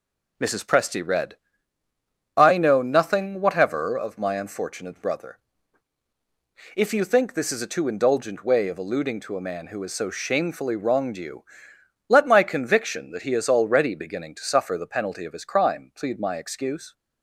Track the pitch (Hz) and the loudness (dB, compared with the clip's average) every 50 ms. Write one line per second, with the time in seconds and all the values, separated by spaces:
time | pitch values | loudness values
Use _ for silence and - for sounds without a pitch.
0 | _ _ _ _ _ _ _ _ - 110 - 101 - - - 135 - - - 98 | _ _ _ _ _ _ _ _ -4 -4 -4 -6 -2 2 2 2 2 2 -6 -6
1 | 85 82 92 85 73 - - _ _ _ _ _ _ _ _ _ _ _ _ _ | -2 0 0 -2 -2 -4 -12 _ _ _ _ _ _ _ _ _ _ _ _ _
2 | _ _ _ _ _ _ _ 139 151 156 185 180 165 151 139 135 123 123 135 160 | _ _ _ _ _ _ _ 6 6 6 6 6 4 4 4 4 2 4 2 2
3 | 160 - - 196 196 196 196 190 196 196 - 170 147 - - 76 78 95 123 - | 2 4 0 -2 -2 -4 -8 0 0 0 4 4 2 4 2 -4 -2 -2 -2 -4
4 | - 110 - 104 104 98 98 98 101 101 - - 98 90 - - 90 90 92 _ | -4 -6 -6 -4 -2 -2 -2 -2 -6 -6 -6 -6 -6 -6 -6 -10 -12 -12 -12 _
5 | - 95 82 - - 64 - _ _ _ _ _ _ _ _ _ _ _ _ _ | -4 -4 -4 -4 -8 -18 -20 _ _ _ _ _ _ _ _ _ _ _ _ _
6 | _ _ _ _ _ _ _ _ _ _ _ - - - - 185 214 202 220 208 | _ _ _ _ _ _ _ _ _ _ _ -20 -20 -10 -2 -2 -2 0 0 -2
7 | 190 185 - 254 254 - - 160 151 - 139 117 120 110 - 175 160 127 107 101 | 0 2 2 2 2 2 -4 -4 -4 -4 -6 -6 -8 -6 -4 -2 -2 -2 0 2
8 | 117 127 139 131 - 110 98 90 - 120 127 120 104 95 85 90 92 98 120 139 | 4 4 4 2 -2 -8 -12 -8 0 2 2 2 2 0 -4 -6 -4 -4 -2 -2
9 | 143 135 117 104 - - 104 92 92 92 87 85 82 87 107 104 95 90 - - | -2 -4 -6 -6 -8 -8 -8 -6 -6 -6 -8 -8 -10 -10 -8 -8 -8 -8 -6 -6
10 | 113 92 - - - - 127 143 170 175 160 - 139 127 113 107 95 117 123 135 | -6 -6 -6 -8 -4 -2 0 0 0 -2 -6 -6 -4 -4 -4 -2 0 2 2 2
11 | 135 127 107 92 85 73 65 62 _ _ - - - - - _ _ _ _ _ | 0 -2 -8 -8 -10 -10 -12 -14 _ _ -20 -20 -20 -20 -20 _ _ _ _ _
12 | _ _ 220 277 285 277 226 208 185 - - 147 127 117 190 226 - - - 80 | _ _ 6 6 6 8 6 6 6 4 -2 -4 0 2 2 2 2 -2 -8 -8
13 | 69 67 82 90 - 135 123 117 110 - 127 120 113 107 117 135 151 131 92 76 | -10 -10 -12 -8 -4 0 0 0 2 4 4 4 4 4 4 4 4 2 -4 -6
14 | 82 82 98 92 82 78 73 - - - - 135 - - 92 82 85 - - 131 | -8 -8 -8 -8 -8 -10 -14 -12 -6 2 2 2 2 2 -4 -4 -4 -4 -4 -4
15 | 110 98 90 98 87 78 78 80 - - - 196 190 127 78 - 67 _ _ - | -4 -4 -6 -8 -10 -10 -10 -12 -16 -2 0 2 2 2 0 -2 -12 _ _ -8
16 | - 135 113 110 104 95 90 82 80 - - - 135 131 139 165 - - _ _ | -6 -6 -4 -4 -4 -4 -4 -6 -8 -12 -10 -6 -6 -6 -6 -8 -12 -20 _ _
17 | _ _ _ _ | _ _ _ _